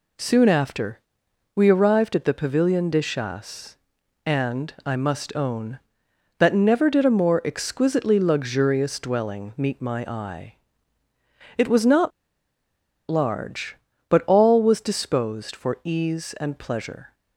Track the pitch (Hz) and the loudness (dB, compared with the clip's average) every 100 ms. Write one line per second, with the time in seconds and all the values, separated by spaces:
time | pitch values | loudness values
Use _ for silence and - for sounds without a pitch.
0 | _ _ - 240 233 160 139 - 104 113 | _ _ 0 4 6 4 0 -6 -8 -10
1 | _ _ _ _ _ - 202 185 202 220 | _ _ _ _ _ 2 4 6 4 2
2 | 220 - - 139 147 143 180 180 175 156 | 0 -2 -2 -2 -2 0 0 0 0 -2
3 | 147 - 107 92 - - - _ _ _ | -2 -6 -6 -10 -14 -18 -20 _ _ _
4 | _ _ - 147 123 123 156 - - 131 | _ _ -4 -2 -2 -4 -8 -10 -6 -2
5 | 143 139 - 147 135 113 110 135 _ _ | -2 -4 -6 -4 -4 -4 -8 -12 _ _
6 | _ _ _ _ 170 196 202 240 302 285 | _ _ _ _ 2 4 2 2 2 2
7 | 269 214 175 170 - - - - 262 233 | 2 2 2 0 -2 -8 -10 -2 0 0
8 | 214 208 180 147 123 127 139 135 139 - | 0 2 2 0 -2 0 0 0 -2 -6
9 | 127 123 110 101 101 120 139 131 123 120 | -4 -4 -4 -8 -12 -6 -6 -4 -6 -6
10 | 120 113 104 85 104 _ _ _ _ _ | -6 -8 -10 -12 -16 _ _ _ _ _
11 | _ _ _ _ - - - 220 233 294 | _ _ _ _ -12 -2 2 4 4 4
12 | 359 _ _ _ _ _ _ _ _ _ | 2 _ _ _ _ _ _ _ _ _
13 | - 160 127 104 - - - - _ _ | -4 -2 -2 -4 -10 -12 -14 -16 _ _
14 | _ 165 - 196 220 233 220 220 - - | _ 2 6 6 8 6 4 2 -2 -6
15 | - 143 113 107 - - 127 123 165 165 | -2 -2 -2 -8 -12 -8 -6 -6 -4 -4
16 | 165 160 - - 147 143 - 117 - - | -2 -4 -10 -8 -8 -8 -6 -6 -6 -16
17 | - _ _ | -18 _ _